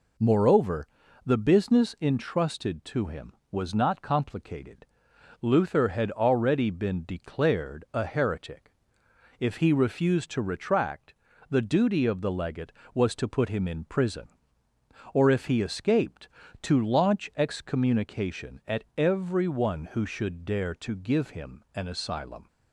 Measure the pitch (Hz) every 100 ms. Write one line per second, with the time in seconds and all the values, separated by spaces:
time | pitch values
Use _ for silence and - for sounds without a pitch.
0 | _ _ 113 107 107 104 101 80 - _
1 | _ - - 120 110 196 - 240 233 -
2 | 147 131 - 170 165 - 107 82 - 127
3 | 90 80 62 _ _ 98 90 104 135 190
4 | - 147 143 101 - 73 71 - - _
5 | _ _ - - 117 143 185 160 117 92
6 | 107 107 117 123 117 143 113 87 101 90
7 | 80 87 - - 160 101 69 76 - 113
8 | 101 147 127 78 - - _ _ _ _
9 | _ _ _ _ 120 - 165 143 123 -
10 | 175 175 - - 98 90 - 190 92 71
11 | _ _ _ _ - 131 107 170 240 185
12 | 120 95 98 90 85 80 82 _ - 123
13 | 120 - 117 - 113 104 90 80 78 -
14 | 120 80 62 _ _ _ _ _ _ -
15 | - 135 135 131 - 123 98 - - 226
16 | 120 _ - - - - - 139 110 127
17 | 185 208 - - 151 - - 135 127 117
18 | 104 - 95 - - 65 - 113 _ -
19 | 160 190 180 180 185 131 117 82 80 117
20 | 104 - 101 85 85 104 90 82 - 98
21 | 95 147 143 - 69 - _ - 90 90
22 | - 80 65 58 - _ _